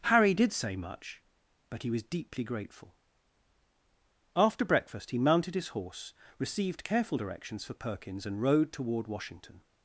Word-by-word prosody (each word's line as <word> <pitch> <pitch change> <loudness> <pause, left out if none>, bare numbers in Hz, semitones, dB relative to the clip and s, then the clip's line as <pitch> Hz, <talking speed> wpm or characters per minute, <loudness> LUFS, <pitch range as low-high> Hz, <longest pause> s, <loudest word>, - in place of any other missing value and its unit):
Harry 225 -4 +8
did 230 +4 +5
say 115 - -2
much, 90 -2 -10 0.5
but - - -9
he - - -2
was 115 -1 -1
deeply 155 -2 -5
grateful. 115 -3 -9 1.4
After - - +5
breakfast - - +1
he 125 - -1
mounted 165 +7 +4
his 185 -3 -2
horse, - - -8 0.3
received 190 -5 -2
careful 220 -8 +1
directions 105 -6 -7
for - - -9
Perkins 95 +1 -8
and 100 0 -5
rode 150 +5 +4
toward 115 -5 -3
Washington. 105 -1 -10
130 Hz, 145 wpm, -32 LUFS, 110-180 Hz, 1.4 s, Harry